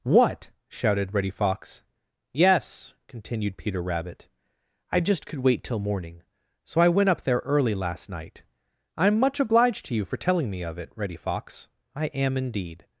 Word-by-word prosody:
"What!" - - +4 0.2
shouted 100 -2 -1
Reddy 100 -2 +1
Fox. 95 0 -3 0.5
"Yes," 180 +3 +3
continued 110 -3 -5
Peter 95 -4 -4
Rabbit, 85 -1 -5 0.6
"I 180 - +4
just 180 +1 0
could 150 - -7
wait 130 -1 +3
till 120 - -3
morning, 95 -5 -5 0.4
so 170 - +1
I 175 - +7
went 195 +3 +4
up 180 - +2
there 125 -2 +1
early 140 -7 +1
last 90 0 -5
night. 85 -4 -11 0.5
I'm 205 +5 +4
much 270 +3 +2
obliged 235 -2 +4
to 120 - -4
you 110 - 0
for - - -5
telling 175 -9 +1
me 90 -2 -6
of 85 0 -7
it, 85 -2 -9
Reddy 100 -6 -5
Fox; - - -6 0.3
I 155 +2 -2
am 135 -2 -1
indeed." 100 -10 -5
110 Hz, 170 wpm, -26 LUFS, -, 0.6 s, I